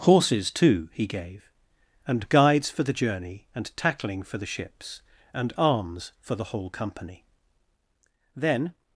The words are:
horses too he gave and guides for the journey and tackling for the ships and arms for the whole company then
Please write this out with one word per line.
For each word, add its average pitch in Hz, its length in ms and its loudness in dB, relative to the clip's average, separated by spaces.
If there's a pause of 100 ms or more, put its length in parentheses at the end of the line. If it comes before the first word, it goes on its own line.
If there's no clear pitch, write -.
horses 139 480 4
too 95 420 4
he 113 140 -2
gave 95 420 -10 (600)
and 117 220 -2
guides 147 420 4
for - 100 -6
the 135 160 -2
journey 95 560 -6
and 113 240 -8
tackling 101 460 -4
for - 160 -10
the 104 80 -8
ships - 560 -12 (280)
and 120 280 -4
arms 107 600 0
for - 140 -8
the 107 120 -6
whole 95 260 -8
company 92 560 -10 (1080)
then 147 380 0 (220)